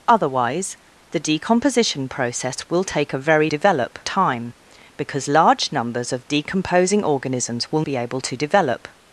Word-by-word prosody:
Otherwise, 165 - +2 0.3
the 170 - -2
decomposition 210 - +1
process 125 -1 -4
will 175 +2 +1
take 150 -4 -2
a - - -1
very 155 +3 +3
develop 155 +6 +1
time 120 -11 -1 0.4
because 140 0 -5
large 165 - +5
numbers 120 -2 -3
of 130 -1 -6
decomposing 185 +6 +1
organisms 125 -4 -2
will 155 0 +1
be 140 -4 -4
able 120 +2 -4
to 130 - -5
develop. 150 +9 +1
150 Hz, 140 wpm, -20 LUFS, 130-180 Hz, 0.4 s, large